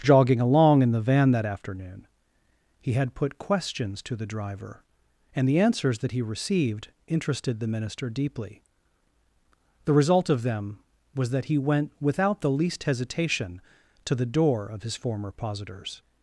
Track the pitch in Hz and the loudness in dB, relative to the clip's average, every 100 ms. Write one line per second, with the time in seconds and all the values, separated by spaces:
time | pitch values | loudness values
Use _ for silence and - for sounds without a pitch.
0 | 131 135 127 123 123 147 160 143 127 113 | 8 6 6 2 4 6 8 6 4 2
1 | 107 139 135 120 107 101 - 95 95 98 | 2 4 4 2 0 -6 -10 -10 -12 -16
2 | - _ _ _ _ _ _ _ - 120 | -20 _ _ _ _ _ _ _ -2 -2
3 | 135 - 143 - - 202 - - 110 98 | -2 -2 -6 -6 -2 -2 -2 -6 -8 -8
4 | - 113 107 110 101 98 101 107 _ _ | -10 -8 -6 -8 -8 -10 -14 -16 _ _
5 | _ _ _ - 131 156 220 226 135 117 | _ _ _ 0 2 4 2 2 -2 -2
6 | 127 123 110 110 - 196 127 107 - _ | -4 -4 -6 -6 -2 0 0 -4 -12 _
7 | _ 160 - 135 - 110 113 110 107 - | _ -4 -2 -4 -4 -4 -4 -4 -6 -6
8 | 127 113 143 123 104 - _ _ _ _ | -8 -4 -6 -6 -12 -14 _ _ _ _
9 | _ _ _ _ _ _ _ _ - 147 | _ _ _ _ _ _ _ _ 2 4
10 | 143 180 175 135 120 107 101 104 _ _ | 6 2 2 0 0 -4 -6 -12 _ _
11 | _ 135 123 135 120 151 135 147 143 _ | _ -4 -2 -2 0 -2 2 0 0 _
12 | 147 139 196 - 147 135 170 - - 123 | -2 2 0 0 -2 0 -2 -2 -4 -2
13 | 123 - 165 - 95 90 _ _ _ _ | -4 -4 -2 -2 -6 -10 _ _ _ _
14 | - 123 123 151 160 117 101 107 113 - | -4 -2 0 2 2 2 -4 -8 -8 -6
15 | 123 107 101 - 113 104 101 95 - - | -6 -4 -8 -6 -6 -6 -10 -12 -14 -14
16 | _ _ | _ _